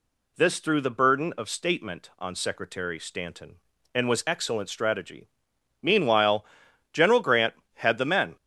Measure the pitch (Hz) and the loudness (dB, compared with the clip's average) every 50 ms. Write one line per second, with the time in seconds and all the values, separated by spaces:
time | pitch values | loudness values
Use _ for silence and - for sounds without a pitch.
0 | _ _ _ _ _ _ _ - 156 180 - - - 160 156 147 131 135 117 - | _ _ _ _ _ _ _ 2 2 2 2 -2 -2 0 0 0 0 -2 0 4
1 | 131 131 135 135 156 170 - - 113 - - - - 170 180 127 - 101 87 - | 4 4 4 2 -2 -6 -6 -8 -8 -8 -10 -6 -4 -4 -4 -4 -6 -10 -12 -12
2 | - - _ _ 92 92 90 - - 107 - - 98 - - 98 90 87 85 78 | -14 -20 _ _ -10 -10 -8 -6 -6 -6 -6 -6 -12 -12 -10 -8 -8 -8 -8 -10
3 | - - _ 98 87 85 80 - 78 - 85 _ _ _ _ _ _ _ _ 123 | -12 -12 _ -10 -10 -10 -12 -16 -20 -20 -20 _ _ _ _ _ _ _ _ -2
4 | 123 123 120 110 - 156 175 175 - - 120 107 101 - - - 113 110 110 101 | 0 0 0 0 0 -4 -6 -4 -4 -6 -4 -6 -6 -8 -8 -2 -2 -2 -2 -2
5 | 87 - 85 - - _ _ _ _ _ _ _ _ _ _ _ - 156 208 214 | -6 -12 -18 -20 -20 _ _ _ _ _ _ _ _ _ _ _ 0 2 2 2
6 | 160 117 110 107 107 104 104 107 _ _ - _ _ _ _ _ _ _ - 147 | 4 4 4 4 4 4 2 0 _ _ -20 _ _ _ _ _ _ _ 2 2
7 | 160 196 240 247 202 147 123 117 113 113 - _ _ _ _ - - 113 113 113 | 4 6 6 2 4 2 2 2 2 0 -2 _ _ _ _ 0 0 0 2 2
8 | 131 143 185 196 127 85 80 _ _ | 0 0 0 0 0 -2 -8 _ _